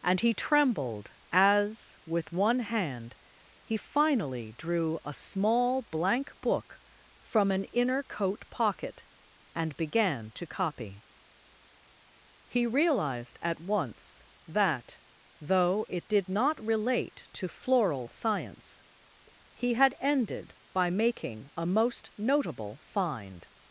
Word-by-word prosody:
And 180 +1 +3
he 235 0 +4
trembled 215 - +2 0.2
as, 205 +3 +4
with 165 0 -2
one 210 +8 +3
hand, 160 - -3 0.5
he 220 - -1
finally 200 - 0
drew 165 -1 -1
a 145 - -5
small 240 - +1
blank 195 +9 0
book - - -1 0.4
from 205 -3 +2
an 190 0 +1
inner 255 +3 +1
coat 200 -5 -3
pocket 215 -4 -2 0.5
and 160 -3 -3
began 160 - +1
to 175 - -6
copy. 120 - -4 1.4
He 245 -1 +1
realized 235 - +1
at 165 -1 -2
once 175 - -3 0.2
that, - - 0 0.4
though 185 +5 +2
it 175 -2 -5
did 205 -3 +2
not 225 +10 +1
relate 225 +3 -1
to 185 - -3
floral 180 - +1
science, 215 - -4 0.7
he 245 -1 0
had 270 +1 +5
ended 275 -5 0 0.2
by 180 -1 +3
making 175 - -1
a 165 - -3
most 220 +7 +1
notable 210 - -1
find. 115 - -4
195 Hz, 115 wpm, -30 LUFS, 160-235 Hz, 1.4 s, had